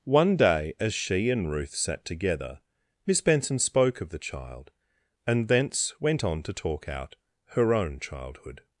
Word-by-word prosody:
One 155 +8 +5
day 80 - +4
as 110 0 -1
she 100 +5 0
and 110 -11 0
Ruth 75 -2 -5
sat - - -2
together, 70 -6 -4 0.4
Miss 190 -1 +3
Benson 140 -5 +3
spoke 130 -2 +3
of 95 - -7
the - - -9
child, 65 0 -11 0.6
and 120 -1 +2
thence 125 +4 +2
went 150 -1 0
on 80 -1 -2
to - - -7
talk - - -6
out - - -9 0.3
her 115 -1 +3
own 90 -11 -1
childhood. 65 -1 -12
110 Hz, 165 wpm, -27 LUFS, -, 0.6 s, One